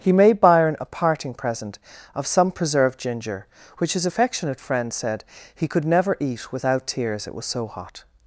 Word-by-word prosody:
He 190 - +4
made 200 +3 +7
Byron 165 -5 +7
a - - -7
parting 155 -6 -2
present 115 -5 -6 0.4
of 140 - -5
some 185 +4 +3
preserved 140 -7 +1
ginger, 110 -6 -6 0.3
which 170 -2 0
his 185 -1 0
affectionate 180 - 0
friend 120 -4 -3
said 110 -2 -4 0.3
he 160 - -3
could 170 +1 -1
never 180 +5 +2
eat 125 -6 -5
without 130 0 -1
tears 115 -6 -4
it - - -12
was 115 - -8
so 120 -3 -3
hot. 105 - -14
140 Hz, 180 wpm, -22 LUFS, 120-175 Hz, 0.4 s, made